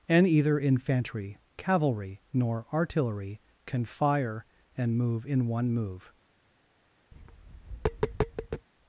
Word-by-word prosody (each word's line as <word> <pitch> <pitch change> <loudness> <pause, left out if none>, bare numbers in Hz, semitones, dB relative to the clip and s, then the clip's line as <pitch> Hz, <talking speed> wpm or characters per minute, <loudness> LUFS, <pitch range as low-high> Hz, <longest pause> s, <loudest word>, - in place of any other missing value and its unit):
And 170 +3 +8
either 150 -3 +5
INFANTRY, 125 -7 0 0.2
CAVALRY, 120 - 0
NOR 115 -3 0
ARTILLERY 115 - -1 0.3
CAN 125 -4 -2
FIRE 125 -3 0 0.3
AND 120 -2 +1
MOVE 120 -1 0
IN 130 -4 +1
ONE 120 +1 0
MOVE. 100 -6 -5
120 Hz, 90 wpm, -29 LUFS, 110-145 Hz, 0.3 s, And